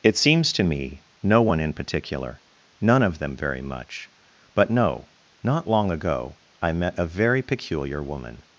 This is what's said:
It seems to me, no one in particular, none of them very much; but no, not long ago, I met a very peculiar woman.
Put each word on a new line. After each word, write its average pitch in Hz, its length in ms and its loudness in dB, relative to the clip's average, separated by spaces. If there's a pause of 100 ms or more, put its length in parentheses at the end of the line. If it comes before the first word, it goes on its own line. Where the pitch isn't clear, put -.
It 110 140 6
seems 160 360 4
to 107 100 2
me, 69 400 -2 (180)
no 107 220 4
one 87 160 2
in 78 140 -2
particular, 69 680 -6 (380)
none 120 240 4
of 87 160 0
them 71 180 -6
very 67 240 -6
much; 65 480 -12 (440)
but - 160 4
no, 92 380 0 (360)
not 143 240 -2
long 104 240 2
ago, 73 440 -2 (260)
I 85 100 0
met 87 260 -2
a 90 80 0
very 113 360 0
peculiar 73 600 -6
woman. 64 400 -10 (160)